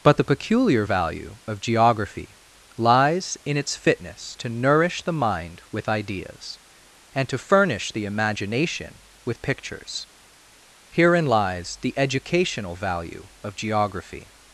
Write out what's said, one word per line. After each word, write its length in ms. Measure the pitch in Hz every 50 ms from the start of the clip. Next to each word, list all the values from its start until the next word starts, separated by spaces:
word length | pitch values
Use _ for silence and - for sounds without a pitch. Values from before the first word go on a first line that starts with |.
| _
But 140 | 151 143
the 80 | - 139
peculiar 600 | - 143 - - - 220 240 262 220 139 110
value 560 | 104 98 101 92 85 80 87 - - - 104 - -
of 140 | - 110 101
geography 760 | - - 113 113 117 117 117 110 101 - - - 80 - - - - - - - - - -
lies 600 | - 113 117 120 127 135 147 165 185 - - - - -
in 100 | 143 147
its 180 | 143 139 - -
fitness 600 | - - 165 - - 90 82 - - - - -
to 120 | - - 123
nourish 520 | 113 117 123 139 147 156 165 180 - -
the 120 | - 185
mind 500 | 170 151 127 110 95 82 82 85 87 - - -
with 180 | - 107 - -
ideas, 680 | 110 107 104 104 101 90 80 - - - - - - - - - - - - - - - - -
and 140 | - 135 131 -
to 80 | 139
furnish 560 | 127 - - 196 196 202 180 117 90 - -
the 120 | - 117 104
imagination 960 | 101 101 107 107 107 107 - 104 98 110 127 165 170 - - 85 82 - - - - - - -
with 180 | 123 120 -
pictures. 680 | - - 131 - - - - - - - - - - - - - - - - - - - - - - - - - - -
Herein 360 | - - 170 170 175 170 160
lies 520 | 135 117 110 101 92 92 87 85 - - -
the 140 | - 127 -
educational 760 | 135 139 135 135 131 - - 170 175 185 - - - 101 87 87
value 540 | 92 104 95 90 87 85 85 90 - - - - - -
of 100 | 110 98
geography. 800 | - - 107 110 107 104 104 92 90 - - - - - - - - - -